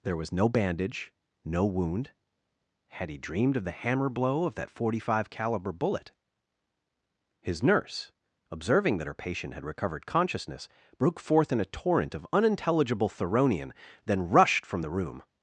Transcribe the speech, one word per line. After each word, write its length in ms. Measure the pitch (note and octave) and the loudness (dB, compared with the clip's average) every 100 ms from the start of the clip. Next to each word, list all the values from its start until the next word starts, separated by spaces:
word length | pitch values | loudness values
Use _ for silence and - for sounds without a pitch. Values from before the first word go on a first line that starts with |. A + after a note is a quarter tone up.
There 140 | - E2 | -2 -4
was 140 | D#2+ | -2
no 180 | F2+ A2+ | 2 4
bandage, 640 | B2 G2 E2 G2 - - _ _ _ | 4 0 0 -4 -6 -14 _ _ _
no 180 | D#2+ E2+ | -4 2
wound. 460 | G2+ F#2 E2+ F#2 C#3 _ _ _ _ _ _ _ _ | 2 2 0 -2 -6 _ _ _ _ _ _ _ _
Had 240 | - E2+ | -10 -8
he 80 | D2 | -8
dreamed 360 | - E2 B2+ | -6 0 2
of 100 | B2+ | 0
the 120 | F2+ - | -4 -6
hammer 320 | A#2+ C3 C3+ | -2 0 -2
blow 360 | B2 B2+ C#3+ | 0 0 0
of 100 | F3 | -2
that 160 | - - | -4 -10
forty 280 | - A#2 A2+ | -2 -2 -2
five 300 | - A2 G#2 | 0 0 0
caliber 420 | - A2+ A2 F#2 | -4 -4 -2 -4
bullet? 400 | E2+ E3 G3 - _ _ _ _ _ _ _ _ _ _ _ _ _ | -4 -2 -2 -8 _ _ _ _ _ _ _ _ _ _ _ _ _
His 220 | - E2 | -6 0
nurse, 500 | C3 G3+ - - - _ _ _ _ | 2 2 0 -14 -14 _ _ _ _
observing 480 | E2+ D#2+ E3 G3 F#2+ | -8 2 2 4 0
that 100 | C#2+ | -4
her 60 | |
patient 400 | C#2+ F2+ E2+ D2 | -6 -6 -6 -8
had 100 | - | -8
recovered 440 | C#2 - G2+ D#2 - | -10 -4 -4 -4 -2
consciousness, 600 | E3 F3+ - - C2+ - _ _ _ | 0 0 -2 -8 -12 -14 _ _ _
broke 220 | C#3 - | 0 0
forth 320 | - D#3 D3+ | 4 4 4
in 100 | B2 | 0
a 40 | |
torrent 500 | F#2+ - F3 E3 C#2+ | -2 -4 0 0 0
of 100 | D#2 F2 | -6 -2
unintelligible 760 | G3 A3 G3+ - E3 B2+ A2 G#2 | 2 2 2 0 2 2 2 0
Theronian, 640 | - F2+ A2+ C#3 F2 C2+ - - - | 0 0 4 4 2 -4 -14 -20 -14
then 240 | - G2 E2+ | -2 0 6
rushed 360 | C3+ - - | 6 6 2
from 160 | - F#2 | -2 -4
the 100 | D#2+ | -2
room. 340 | G2 E3 C2 - _ | -4 -4 -8 -18 _